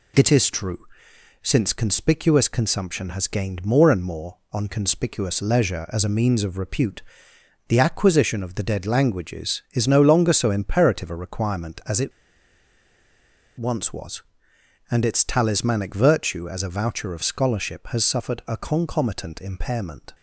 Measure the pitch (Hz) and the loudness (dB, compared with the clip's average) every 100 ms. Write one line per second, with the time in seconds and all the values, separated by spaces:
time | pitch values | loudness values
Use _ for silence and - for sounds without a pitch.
0 | _ 135 131 139 - - 95 85 - - | _ 4 6 4 2 -4 -8 -8 -14 -20
1 | - - - _ - 127 98 - 110 - | -20 -20 -20 _ 0 2 2 -2 -2 0
2 | - 156 165 147 120 - 110 - 92 - | 0 2 4 2 2 -2 -2 -2 -6 -8
3 | 92 90 - 104 95 92 98 123 165 104 | -8 -6 -4 -4 -6 -6 2 6 6 4
4 | 90 80 85 - _ 104 104 110 98 - | 0 -6 -10 -16 _ -6 -4 -2 -2 -2
5 | 117 - 92 - 101 123 98 85 82 110 | -6 -4 -4 -4 0 2 2 -4 -4 -2
6 | 104 104 123 120 101 92 95 - 113 - | 0 2 2 2 0 -4 -6 -2 -2 -2
7 | - - - _ _ _ _ 117 151 - | -20 -20 -20 _ _ _ _ 2 2 4
8 | 202 160 120 107 92 90 98 101 92 123 | 4 6 2 -2 -6 -4 -2 -2 0 2
9 | 135 92 82 82 - - _ 127 117 139 | 2 0 -8 -10 -8 -8 _ -2 4 6
10 | 143 165 170 - 113 101 101 - 160 - | 8 6 4 2 2 0 0 4 4 2
11 | 87 85 87 - 107 95 82 - - 107 | -6 -8 -8 -4 -2 -2 -6 -12 -6 -4
12 | 135 _ _ _ _ _ _ _ _ _ | -4 _ _ _ _ _ _ _ _ _
13 | _ _ _ _ _ - 117 117 - - | _ _ _ _ _ -8 -4 -4 -6 -10
14 | - - _ _ _ _ _ _ _ 120 | -12 -14 _ _ _ _ _ _ _ 0
15 | 117 - - 127 110 104 120 113 95 95 | 0 0 0 2 2 0 0 -2 -4 2
16 | 131 160 - 85 85 92 95 92 113 - | 4 4 -2 -6 -8 -6 -6 -2 -4 -4
17 | 98 82 - - 131 107 - - - 120 | -8 -6 -6 0 0 0 -4 -10 -6 -2
18 | - 123 - 120 - 113 - 156 170 - | -2 -2 -4 -8 -6 -8 -2 -2 0 0
19 | 123 - 87 78 95 92 - 120 90 67 | -2 -4 -10 -10 -10 -4 -2 -2 -6 -10
20 | - - | -18 -20